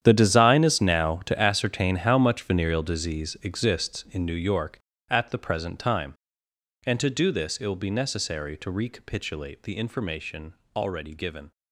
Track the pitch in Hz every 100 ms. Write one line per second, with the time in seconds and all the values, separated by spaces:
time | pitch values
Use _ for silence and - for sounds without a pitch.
0 | - 110 107 117 117 143 160 - 95 82
1 | 80 85 - - 107 101 104 - 92 92
2 | 113 131 123 113 - 90 82 82 80 82
3 | 85 78 78 - 98 - 117 85 - -
4 | - 95 85 85 90 95 76 - _ _
5 | _ 120 - 123 - 82 85 87 123 104
6 | 69 - _ _ _ _ _ _ - 123
7 | 143 123 185 110 78 - 104 92 101 110
8 | 135 - - 78 73 76 - 92 120 -
9 | - 104 - 78 71 - - 98 117 -
10 | 95 78 - 78 80 - _ 110 101 85
11 | 76 78 87 78 73 _ _